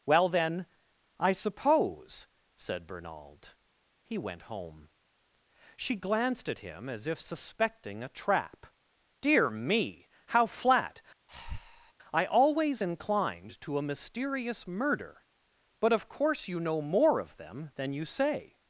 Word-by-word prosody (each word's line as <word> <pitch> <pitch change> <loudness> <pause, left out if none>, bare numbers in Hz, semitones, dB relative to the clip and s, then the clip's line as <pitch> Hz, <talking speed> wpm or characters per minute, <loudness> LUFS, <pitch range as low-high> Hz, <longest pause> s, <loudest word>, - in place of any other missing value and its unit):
"Well, 165 +6 +6
then, 170 0 +1 0.5
I 180 +3 +5
suppose," 215 +11 +1 0.3
said 85 -2 -7
Bernald, 80 -5 -14 0.5
"he - - -6
went - - -7
home." 80 -3 -12 0.9
She 255 - -1
glanced 220 +6 -1
at 105 - -4
him 105 +6 -11
as 115 -1 -7
if 160 0 -2
suspecting 195 - -4
a 130 - -9
trap. 200 +5 -1 0.5
"Dear 295 +2 +6
me, 135 - -1 0.2
how 235 0 +6
flat! 255 +3 +2 1.1
I - - +3
always 295 -3 +4
inclined 170 - -2
to 145 -2 -3
a - - -1
mysterious 240 - -4
murder. 255 +12 -3 0.5
But 225 +1 +5
of 220 - +1
course 295 -5 0
you 175 -2 -4
know 160 -2 -1
more 300 - +5
of - - -10
them 150 +1 -13
than 135 0 -4
you 155 +3 -5
say." 275 - -2
180 Hz, 130 wpm, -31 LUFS, -, 1.1 s, Well